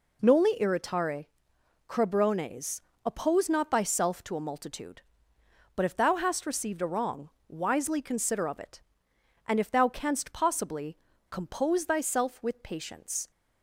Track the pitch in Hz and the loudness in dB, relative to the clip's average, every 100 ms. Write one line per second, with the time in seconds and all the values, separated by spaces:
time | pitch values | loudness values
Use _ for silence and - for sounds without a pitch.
0 | _ _ 214 294 392 - 202 180 - 180 | _ _ 6 8 6 2 0 0 -2 -2
1 | 165 147 156 _ _ _ _ _ _ - | -2 -4 -10 _ _ _ _ _ _ 0
2 | 214 202 208 202 139 123 151 - _ _ | 2 4 2 2 -4 -8 -8 -10 _ _
3 | - - 311 349 370 311 302 233 202 - | -8 -2 2 2 4 0 2 0 2 0
4 | 175 175 - 165 156 147 - - 90 - | 0 -2 -6 -6 -6 -8 -10 -12 -14 -16
5 | _ _ _ _ _ _ _ - 185 - | _ _ _ _ _ _ _ -2 -2 2
6 | 254 359 370 - - - 220 175 175 185 | 2 4 0 -2 -4 -4 -6 -4 -2 -2
7 | 226 143 147 _ _ 160 180 277 285 311 | -2 -6 -12 _ _ -4 0 0 0 -4
8 | - 240 - 214 160 - - - _ _ | -2 -4 -2 -2 -2 -6 -14 -18 _ _
9 | _ _ _ _ - 220 208 254 254 - | _ _ _ _ -2 0 2 4 2 2
10 | 294 285 - - 320 - 170 151 147 - | -2 -2 -6 0 0 0 -6 -6 -8 -12
11 | _ _ _ - 175 - 285 349 320 311 | _ _ _ -8 -8 -2 2 2 2 -2
12 | - 254 254 - 226 - - 160 - 80 | 0 0 -2 -2 -6 -6 -10 -10 -10 -14
13 | - - - _ _ _ | -8 -8 -8 _ _ _